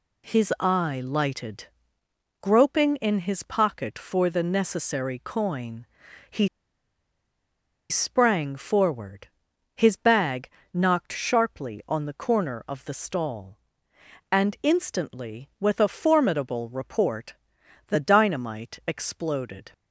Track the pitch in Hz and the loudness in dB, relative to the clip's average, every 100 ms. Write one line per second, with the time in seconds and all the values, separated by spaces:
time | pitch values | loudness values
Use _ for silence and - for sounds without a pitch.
0 | _ _ - 226 208 - 190 185 165 131 | _ _ 0 0 0 0 0 2 0 -2
1 | 127 151 143 131 110 101 - _ _ _ | -2 0 0 -2 -10 -12 -18 _ _ _
2 | _ _ _ _ 196 220 285 311 294 294 | _ _ _ _ 2 6 6 4 2 2
3 | 208 208 175 190 - - 214 - 113 - | 0 0 -2 -6 -4 0 0 0 -8 -8
4 | - 185 180 175 175 196 190 170 - 139 | -4 0 2 0 0 0 -2 -4 -4 -4
5 | 131 127 - 226 208 139 117 113 120 _ | -4 -6 -6 -4 -2 -4 -8 -12 -16 _
6 | - - _ - 202 _ _ _ _ _ | -20 -20 _ -2 -2 _ _ _ _ _
7 | _ _ _ _ _ _ _ _ _ - | _ _ _ _ _ _ _ _ _ -6
8 | - - 240 185 143 139 - 208 185 120 | -2 2 2 2 -2 -8 0 2 2 0
9 | 101 101 - _ _ _ _ - 226 190 | -10 -14 -20 _ _ _ _ 2 2 4
10 | 233 226 156 127 - _ _ 175 185 175 | 2 4 2 -4 -10 _ _ 0 2 2
11 | _ - - 233 226 - 131 104 - 156 | _ -8 0 2 0 -4 -10 -10 -4 -4
12 | 147 - - 226 160 117 - 139 - 135 | -4 -6 0 0 0 -6 -8 -10 -8 -10
13 | - 180 156 110 95 - _ _ _ _ | -6 -4 -2 -6 -12 -20 _ _ _ _
14 | - - _ 196 196 - 285 349 - - | -20 -20 _ 2 2 0 2 2 0 -4
15 | 143 123 117 110 135 _ 202 - 208 - | -6 -8 -10 -12 -16 _ -2 2 0 2
16 | 311 311 233 151 131 120 117 127 - - | 2 4 4 0 -2 -4 -4 -8 -4 0
17 | 170 110 - - _ _ _ - _ 151 | 0 -2 -10 -20 _ _ _ -20 _ -2
18 | 139 202 214 143 120 110 113 - - - | 6 6 6 0 -6 -8 -12 -8 -8 -6
19 | - - 165 143 120 98 - _ _ | -10 -6 -2 -2 -4 -12 -16 _ _